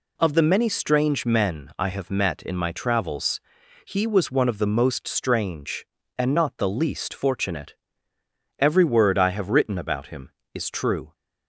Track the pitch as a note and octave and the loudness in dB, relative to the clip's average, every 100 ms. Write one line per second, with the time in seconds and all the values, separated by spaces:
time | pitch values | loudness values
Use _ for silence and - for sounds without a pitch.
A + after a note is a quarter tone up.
0 | _ _ D#3+ D3 D#3 G3 A#3 - - D3 | _ _ 2 4 4 4 0 -2 2 2
1 | D3+ C#3+ A#2+ A#2 G2+ D#2 C2+ - G2 F#2+ | 2 0 2 2 2 -2 -10 -4 -4 -4
2 | - G2 F#2+ D#2 - F2+ E2+ F2 B2 A#2 | -4 0 0 -2 -4 -2 -2 -4 -2 0
3 | F2 C#2+ - - _ _ _ - - G3 | -2 -4 -4 -6 _ _ _ -20 -6 -4
4 | A3+ G#3 - C3 B2 G#2 G#2 G#2+ B2+ - | 2 2 2 0 0 0 0 2 0 0
5 | - - C3 A#2 G2+ D#2+ C#2+ - - _ | -6 -6 0 0 -2 -6 -10 -12 -14 _
6 | _ - B2+ D3+ D#3 - G2 G#2+ D#3 - | _ -4 -2 0 -2 -2 -2 0 -2 -4
7 | - - C#3 B2+ - D#2 D2 _ _ _ | -10 -2 -2 -2 -4 -6 -10 _ _ _
8 | _ _ _ _ _ _ D3 E3+ E3 A#2 | _ _ _ _ _ _ 2 4 4 6
9 | G#2 F#2+ F#2 G2 F#2 C3 - F#2+ D#2 C#2+ | 4 4 2 0 0 0 2 -4 -2 -6
10 | - D2 C2+ _ _ F2+ - - B2 F2+ | -6 -12 -14 _ _ -10 -10 -4 -2 -2
11 | C#2+ _ _ _ | -4 _ _ _